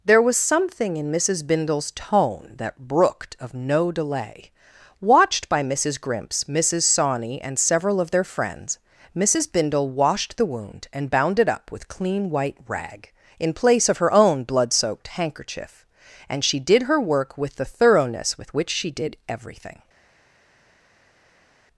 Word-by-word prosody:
There 220 +1 +7
was 245 +1 +2
something 305 - +1
in 150 -1 -5
Missus 170 +1 0
Bindle's 155 -1 -1
tone 140 - -1
that 125 +2 -10
brooked 160 +7 0
of 125 -1 -13
no 145 +7 -1
delay. 145 -8 -7 0.5
Watched 360 - +5
by - - +1
Missus 140 +1 -2
Grimps, 120 -6 -4
Missus 165 +3 +2
Sawney, 125 -2 +1
and 130 -1 -6
several 185 +6 +2
of 170 - -4
their 180 +2 +1
friends, 180 - -6 0.3
Missus 210 - +3
Bindle 150 - -1
washed 145 +10 0
the 235 - +2
wound 110 - -11
and 140 0 -7
bound 150 +8 +1
it 235 - +4
up - - -3
with - - -14
clean 190 0 -4
white 140 -2 -3
rag, - - -10 0.3
in 165 0 -2
place 240 +3 +4
of 200 - +1
her 170 -1 +2
own 195 -10 +5
blood 125 -1 0
soaked - - 0
handkerchief, 170 -4 -9 0.4
and 135 +2 -6
she 140 +2 +2
did 185 - +4
her 310 +4 +2
work 145 - -2
with 140 0 -6
the 135 - -4
thoroughness 150 - +2
with - - -17
which - - -2
she - - -2
did - - -7
everything. - - -13
155 Hz, 155 wpm, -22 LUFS, 135-195 Hz, 0.5 s, There